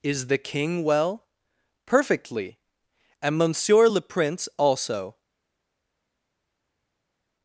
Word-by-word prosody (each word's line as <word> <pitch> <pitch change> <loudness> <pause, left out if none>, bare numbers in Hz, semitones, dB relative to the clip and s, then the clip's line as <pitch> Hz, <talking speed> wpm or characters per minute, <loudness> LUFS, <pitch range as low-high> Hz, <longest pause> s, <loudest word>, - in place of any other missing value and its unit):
"Is 145 -3 -3
the 135 +1 0
king 155 +5 -4
well?" 155 +7 0 0.6
"Perfectly." 265 +3 -1 0.6
"And 145 +2 -1
monsieur 205 +7 +5
le 210 -5 +3
prince 170 0 -3
also?" 130 -9 -1
155 Hz, 80 wpm, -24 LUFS, 145-185 Hz, 0.6 s, monsieur